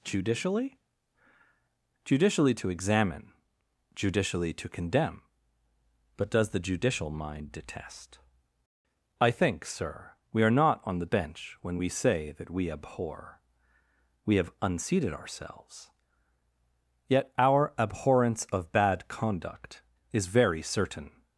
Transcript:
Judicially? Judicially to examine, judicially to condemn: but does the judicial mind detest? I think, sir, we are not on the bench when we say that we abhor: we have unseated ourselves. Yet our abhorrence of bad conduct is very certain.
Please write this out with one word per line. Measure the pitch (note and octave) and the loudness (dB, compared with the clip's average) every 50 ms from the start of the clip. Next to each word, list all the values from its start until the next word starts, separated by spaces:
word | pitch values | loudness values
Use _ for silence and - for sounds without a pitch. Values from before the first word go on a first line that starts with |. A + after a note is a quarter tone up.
| _ | _
Judicially? | - - G2 F#2 A2 A#2 - - F#3 G3 A3+ B3+ C4+ _ _ _ _ _ _ _ _ _ _ _ _ _ _ _ _ _ _ _ _ _ _ _ _ _ _ _ | -4 -4 -2 0 -2 -2 -2 -2 -2 -2 -2 -4 -6 _ _ _ _ _ _ _ _ _ _ _ _ _ _ _ _ _ _ _ _ _ _ _ _ _ _ _
Judicially | - C#3 C3+ F3 G#3 - - D3+ C3+ A#2+ | 0 2 4 4 2 4 4 4 4 2
to | - - F#2+ | 2 -2 -4
examine, | F2+ E2 F#2 G2 G#2+ G#2+ G#2+ F#2 D2 - - - _ _ _ _ _ _ _ _ _ _ _ _ _ | -4 -2 0 2 4 4 4 2 -2 -8 -14 -20 _ _ _ _ _ _ _ _ _ _ _ _ _
judicially | - - G2 F2+ G#2 F#2+ - - F2 E2+ E2 D#2 | -2 -2 0 0 0 0 0 -2 -2 -2 -2 -4
to | - - | -6 -10
condemn: | F2+ - - F2 E2+ G2+ C#3 D#3+ F#2+ D#2+ D2+ _ _ _ _ _ _ _ _ _ _ _ _ _ _ _ _ _ _ _ | -10 -8 -6 -4 0 2 2 0 0 -4 -12 _ _ _ _ _ _ _ _ _ _ _ _ _ _ _ _ _ _ _
but | - G2+ G2+ | -6 -4 0
does | - A2+ A2 - | 2 0 0 2
the | - F#2 | -2 -6
judicial | E2 F#2+ F#2 E2+ - B2+ - - E2 D2+ | -2 -2 -4 0 0 -2 -2 -2 -6 -6
mind | D2+ D#2 D#2 D2+ D2 D2+ D2+ D2 | -6 -6 -8 -8 -8 -10 -12 -12
detest? | - D#2 - - - - - - - - - _ - _ _ _ _ _ _ _ _ _ _ _ _ _ _ _ _ _ _ _ _ _ | -14 -16 -14 -12 -14 -14 -14 -16 -18 -20 -20 _ -20 _ _ _ _ _ _ _ _ _ _ _ _ _ _ _ _ _ _ _ _ _
I | A#2+ A#2+ | 2 2
think, | A#2+ - F#3 C#3+ F2+ - - | 4 4 2 2 2 -2 -10
sir, | - - - F2+ D#2 - - - - - _ _ _ - | -14 -8 -8 -8 -8 -8 -12 -18 -20 -20 _ _ _ 2
we | A2 | 4
are | A2 A2 | 4 6
not | A#2 C3+ D#3 D#3 A#2 - - | 6 6 6 4 4 2 -2
on | G#2+ F2+ | -4 -4
the | F2 F2 | -4 -2
bench | E2+ - G2+ F2 - - - - - - _ | 0 0 0 0 -2 -10 -16 -18 -18 -18 _
when | - F2 F2+ | -8 -6 -4
we | F2+ F2+ F2 | -2 -2 -4
say | - - - C3 G2+ D#2+ D#2 D2+ | -4 0 0 0 0 0 -4 -8
that | D2 - D#2+ - | -10 -12 -12 -6
we | E2 F#2 F2+ E2 | -2 -2 -2 -2
abhor: | D2+ D2 - - - - F#2 D#2 - - - - - _ _ _ _ _ _ _ _ _ _ _ _ _ _ _ _ _ _ | -4 -8 -12 -14 -10 -8 -8 -8 -8 -10 -14 -18 -20 _ _ _ _ _ _ _ _ _ _ _ _ _ _ _ _ _ _
we | - G#2 | 2 4
have | F#2+ F2 - _ _ | 4 2 0 _ _
unseated | - F#2+ F2+ E2+ - - F3 F#3+ D3 F#2 | -2 0 0 -2 -2 0 0 0 0 0
ourselves. | D2+ - - - - - - - - - - _ - - - _ _ _ _ _ _ _ _ _ _ _ _ _ _ _ _ _ _ _ _ _ _ _ _ _ | -4 -6 -10 -14 -14 -14 -14 -16 -16 -18 -20 _ -20 -20 -20 _ _ _ _ _ _ _ _ _ _ _ _ _ _ _ _ _ _ _ _ _ _ _ _ _
Yet | C3 C3+ - - _ | 2 2 2 0 _
our | - B2 C3+ C#3 C#3 D3 - - | 4 4 6 6 4 2 0 0
abhorrence | - A2+ G#2 - - - C#3 C3 B2+ B2 A#2 A2+ - - - | -2 -2 -2 -2 0 2 4 6 6 4 2 0 -2 -4 -4
of | - F#2+ F2 - | -4 -4 -4 0
bad | - G#2+ G2+ G2+ F#2 F2 - _ | 2 4 4 4 2 0 -4 _
conduct | - - A#2+ A2+ G2+ E2+ - E2 - - - - - - _ _ _ _ _ _ | -6 -4 -2 -2 -2 -4 -6 -10 -12 -12 -18 -20 -20 -20 _ _ _ _ _ _
is | - A2+ F#2 | -2 -2 -2
very | F2+ F#2 B2 B2 G2+ E2 D#2+ | 4 4 4 6 6 2 -2
certain. | D#2 - - A2 F#2+ - - - - - _ _ _ _ _ | -4 -4 -2 -2 -2 -2 -4 -12 -14 -14 _ _ _ _ _